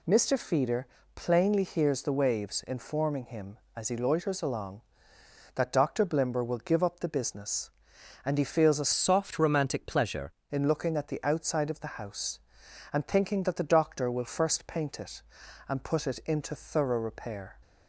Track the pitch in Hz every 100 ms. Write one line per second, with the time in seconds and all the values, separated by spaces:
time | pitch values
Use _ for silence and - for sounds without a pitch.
0 | - 214 - 269 - 156 120 120 131 _
1 | _ - - 170 196 208 185 - 147 131
2 | - 139 135 113 101 - - 156 - 151
3 | 156 143 123 117 98 104 _ - 110 117
4 | 123 165 196 185 147 117 98 101 _ _
5 | _ - - - - - 123 131 143 -
6 | 196 147 127 123 120 120 - 165 175 -
7 | 165 139 120 101 101 - - _ _ -
8 | - - - 143 139 - 156 147 143 -
9 | - 190 196 - 156 147 139 139 - 151
10 | 117 80 71 _ _ 143 143 151 170 160
11 | - - 147 165 - 160 147 156 151 -
12 | 101 - - - _ - - - - 147
13 | - 196 190 202 185 - 156 160 151 -
14 | 123 123 120 - 160 - - 170 151 -
15 | 98 - - - - - - 135 - 156
16 | - 123 - 151 - 147 - 160 139 120
17 | 113 - 120 104 98 - _ _